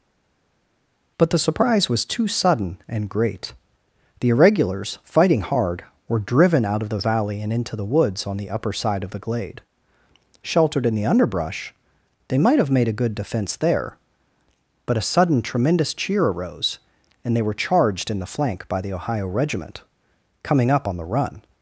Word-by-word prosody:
But 165 0 +3
the 170 - +3
surprise 205 - +2
was 120 -2 +1
too 230 -2 -1
sudden 170 - +1
and 105 -3 -4
great. 105 -1 -3 0.7
The 125 - +1
irregulars, 115 - +4
fighting 165 - +4
hard, 85 0 -2 0.3
were 115 0 +1
driven 135 - +4
out 105 +2 -2
of 105 - -6
the 110 -2 -3
valley 105 -1 -1
and 105 +1 -4
into 120 -1 -4
the 100 - -5
woods 105 -6 +1
on 100 0 -4
the 100 -1 -8
upper 110 -1 -4
side 105 -3 -2
of 90 - -8
the 105 - -8
glade. 115 +3 -6 0.8
Sheltered 155 -5 +2
in 115 -2 +2
the 105 0 -2
underbrush, 95 - 0 0.5
they 130 - -1
might 240 - +5
have 150 - +2
made 125 -3 +3
a - - -1
good 115 0 -2
defense 105 -1 -4
there, - - -1 0.9
but 120 - 0
a 105 - -1
sudden 170 -7 +4
tremendous 150 +7 +1
cheer 195 -2 0
arose, 90 - -2 0.4
and 120 -1 -1
they 115 - +2
were 105 -1 -2
charged 110 - +1
in 105 - -3
the 90 - -7
flank 110 -3 -4
by 95 - -3
the 100 0 -7
Ohio 100 +2 -4
regiment, 130 +11 -4 0.6
coming 130 -5 +2
up 140 -7 +2
on 95 -3 -3
the 80 - -8
run. - - -3
115 Hz, 175 wpm, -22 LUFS, 100-150 Hz, 0.9 s, might